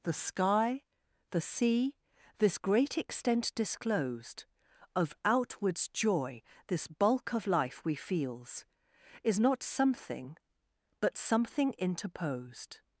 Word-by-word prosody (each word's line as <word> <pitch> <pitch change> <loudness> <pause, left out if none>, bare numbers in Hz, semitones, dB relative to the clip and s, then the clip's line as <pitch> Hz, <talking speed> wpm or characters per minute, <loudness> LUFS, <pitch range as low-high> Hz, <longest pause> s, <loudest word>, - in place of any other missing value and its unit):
The 165 - -1
sky, 215 - +2 0.5
the 170 - 0
sea, 240 - +1 0.4
this 210 -4 +4
great 235 +11 +2
extent 235 -7 0
disclosed 155 - -2 0.5
Of 170 -5 +1
outwards 215 -5 +2
joy, 135 - 0 0.3
this 180 -6 -2
bulk 210 +12 +2
of 230 - -1
life 165 -10 0
we 160 - +1
feels, 135 -7 -5 0.6
Is 215 -3 +2
not 255 +3 +4
something, 245 - -1 0.6
but - - +1
something 235 +4 +1
interposed. 165 - -5
200 Hz, 105 wpm, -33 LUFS, 155-235 Hz, 0.6 s, this